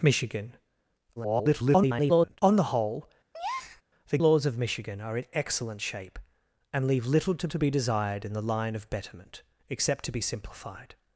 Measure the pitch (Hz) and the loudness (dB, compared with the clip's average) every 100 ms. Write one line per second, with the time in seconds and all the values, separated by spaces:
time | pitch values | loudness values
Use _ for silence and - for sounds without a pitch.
0 | 151 - 117 107 110 - _ _ _ _ | 4 4 -2 -6 -10 -16 _ _ _ _
1 | _ 117 107 113 139 147 123 165 135 120 | _ -8 0 2 2 2 4 6 4 2
2 | 147 170 165 - 196 208 139 123 107 127 | 4 4 4 2 4 4 2 0 -2 -6
3 | - _ _ 659 740 1047 - - _ _ | -10 _ _ -8 -6 -8 -12 -20 _ _
4 | _ 143 160 156 139 117 117 - 107 98 | _ 2 6 6 2 -2 -4 -4 -8 -8
5 | 110 113 127 - - - 117 104 - 104 | -6 -6 -4 -6 -4 -4 -6 -6 -8 -8
6 | 95 - - _ _ _ _ 139 131 131 | -12 -16 -18 _ _ _ _ -2 2 2
7 | 117 151 190 165 156 160 143 139 120 107 | 4 2 4 -2 -2 0 2 2 0 0
8 | 104 101 104 107 110 110 110 110 - 101 | 0 -4 -6 -4 -2 -2 -2 -4 -6 -8
9 | - 90 95 - _ _ _ 131 - 139 | -8 -16 -18 -20 _ _ _ -4 -2 -2
10 | - 117 - 110 - - - 95 - - | -4 -4 -4 -6 -8 -12 -14 -14 -18 -20
11 | _ | _